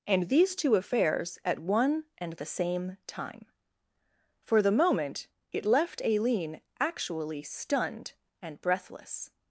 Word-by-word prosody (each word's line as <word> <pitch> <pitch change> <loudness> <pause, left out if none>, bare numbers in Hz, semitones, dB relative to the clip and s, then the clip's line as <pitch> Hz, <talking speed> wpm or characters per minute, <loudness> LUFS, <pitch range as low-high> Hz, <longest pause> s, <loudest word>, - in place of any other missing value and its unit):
And 185 -3 +2
these 365 +6 +5
two 290 - +4
affairs 185 -4 +1
at 180 - 0
one 250 - +2
and 170 -2 -6
the 150 -3 -8
same 180 +2 -3
time. - - -8 0.9
For 220 -2 +4
the 200 -1 +4
moment 330 - +2 0.2
it - - -4
left 270 +11 +3
Aileen 210 -8 0 0.2
actually 155 - -2
stunned - - -3 0.3
and 155 -3 -10
breathless. 180 0 -3
195 Hz, 125 wpm, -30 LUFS, 175-250 Hz, 0.9 s, these